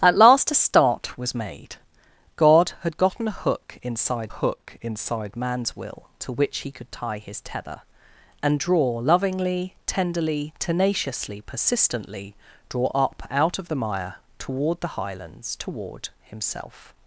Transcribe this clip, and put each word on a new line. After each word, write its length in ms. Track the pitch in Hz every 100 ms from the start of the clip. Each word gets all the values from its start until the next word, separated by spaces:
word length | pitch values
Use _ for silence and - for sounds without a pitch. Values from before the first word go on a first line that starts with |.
At 140 | 180 175
last 320 | 226 269 -
a 60 |
start 600 | 285 - 170 135 95 -
was 200 | - 123
made. 400 | 120 104 76 98 - _ _ _ _ _
God 360 | - 151 160 175 -
had 160 | 170 -
gotten 300 | 185 - 226
a 40 |
hook 460 | 190 147 - - -
inside 500 | 127 117 - 120 110
hook 480 | - 127 - - -
inside 540 | 117 110 - 113 104
man's 400 | 117 123 123 117
will 340 | - 101 - - _
to 100 | -
which 280 | 123 143 -
He 120 | 139
could 220 | - 123
tie 260 | - 120 107
His 220 | 101 104
tether, 400 | - - 82 - - _ - - - _
and 160 | 147 147
draw, 440 | 175 180 131 117
lovingly, 720 | 123 180 190 185 185 180 185 _
tenderly, 680 | - - 180 170 160 151 147 -
tenaciously, 800 | - 170 196 202 - - - 104
persistently, 960 | - 127 - 240 - 117 - 101 101 - - - _
draw 180 | 123 123
up 320 | 139 135 - -
out 260 | 139 165 185
of 80 | 175
the 80 |
mire, 400 | 147 110 98 92 - _ -
toward 420 | - 131 151 175
the 140 | 160
highlands, 600 | - 98 95 85 - 120 -
toward 520 | - 135 95 110 - _
Himself. 680 | _ 110 104 - - - - _